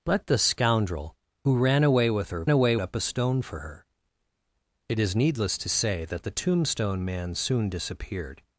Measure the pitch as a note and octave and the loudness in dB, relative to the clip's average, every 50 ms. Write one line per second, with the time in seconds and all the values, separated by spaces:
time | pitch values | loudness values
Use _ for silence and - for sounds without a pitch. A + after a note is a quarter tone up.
0 | _ E3 F3 F#3+ - - C#3+ A2+ - - - - B2+ A#2 A#2 A2 G#2 F2+ F2 D2 | _ 0 -2 -2 2 0 2 2 2 0 0 2 2 4 4 4 2 0 -2 -6
1 | D2+ D#2+ - _ _ _ _ _ _ C#3 C3 A#2+ B2+ C3 C3+ C#3+ D3+ D3 C3 B2 | -6 -10 -12 _ _ _ _ _ _ 0 2 4 4 4 4 4 4 6 6 4
2 | A#2 A#2 A2 G#2 G2 - F2+ E2+ E2 - D3 C3+ B2+ A#2+ A#2 A2 F#2 - - A#2 | 4 4 2 0 -2 -4 -6 -2 0 2 4 4 4 4 2 2 0 -2 -4 -4
3 | - - - - B2 B2+ C3 C3 A#2+ - - D#2+ D2 D#2+ D#2+ - _ _ _ _ | -4 -4 -2 0 0 0 0 0 -2 -4 -8 -10 -10 -12 -16 -16 _ _ _ _
4 | _ _ _ _ _ _ _ _ _ _ _ _ _ _ _ _ _ - A#2 G#2+ | _ _ _ _ _ _ _ _ _ _ _ _ _ _ _ _ _ -4 0 0
5 | A2 F#2 F2+ A2 C3+ D#3+ D3+ A#2 G#2+ - - - - - - - - A2 G2 E2+ | 0 0 2 2 2 2 2 0 -2 -2 -2 -4 -6 -4 -2 -2 0 -2 -2 -4
6 | E2 D#2+ F2 E2+ - G#2 - - - F#3 F3+ F3 D#3+ - - - A2 G2+ F#2+ F#2 | -4 -6 -8 -6 -6 -8 -8 -4 -2 0 2 2 0 0 -2 -2 -2 -2 -2 -2
7 | F#2 F#2 F#2 F2+ F2+ F2+ E2+ - - - C3 A#2+ G#2+ G2+ F2+ E2+ - - - - | -2 -4 -4 -4 -4 -6 -6 -6 -4 -2 0 0 0 -2 -4 -6 -8 -8 -8 -10
8 | - - G2 F#2 D#2+ C2+ C2+ - _ _ _ | -8 -8 -6 -8 -6 -8 -12 -18 _ _ _